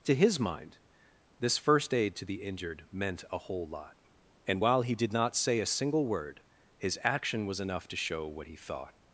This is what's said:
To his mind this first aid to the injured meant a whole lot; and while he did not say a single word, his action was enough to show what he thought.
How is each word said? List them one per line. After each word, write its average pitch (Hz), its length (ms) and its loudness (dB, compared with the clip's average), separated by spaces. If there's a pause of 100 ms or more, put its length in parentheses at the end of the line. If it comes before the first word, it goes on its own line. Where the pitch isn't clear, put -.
To 143 120 6
his 180 240 6
mind 80 400 -4 (600)
this 120 180 0
first 147 360 4
aid 107 240 2
to 98 80 -10
the 95 180 -6
injured 87 480 -8
meant 95 400 -4
a 90 80 -2
whole 90 280 -6
lot; 78 300 -10 (480)
and 95 160 2
while 120 220 4
he 120 140 0
did 107 180 0
not 117 220 2
say 120 240 2
a 101 60 0
single 143 400 0
word, 82 360 -4 (360)
his 95 260 -2
action 120 420 0
was 98 140 -4
enough 95 300 -4
to - 60 -8
show 80 320 -4
what 76 200 -10
he 78 80 -14
thought. 71 400 -10 (180)